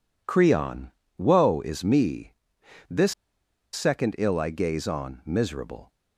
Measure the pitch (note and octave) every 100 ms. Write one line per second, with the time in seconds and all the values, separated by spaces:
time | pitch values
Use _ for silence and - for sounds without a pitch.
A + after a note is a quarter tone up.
0 | _ _ - F3+ F3+ F#2 C#2 B1 C2 _
1 | _ - F#2+ F3+ C3+ D2+ C2+ D#2+ F#2 C#3+
2 | G2 B1+ - _ _ _ _ - _ F3+
3 | G3 - _ _ _ _ _ - E3 C3+
4 | A#2+ - G#2 F2 D#2 D#2+ E2+ D#2+ G2 D2+
5 | C2+ B1+ D2+ F#2 G#2+ C#2+ A#1 A#1 - _
6 | _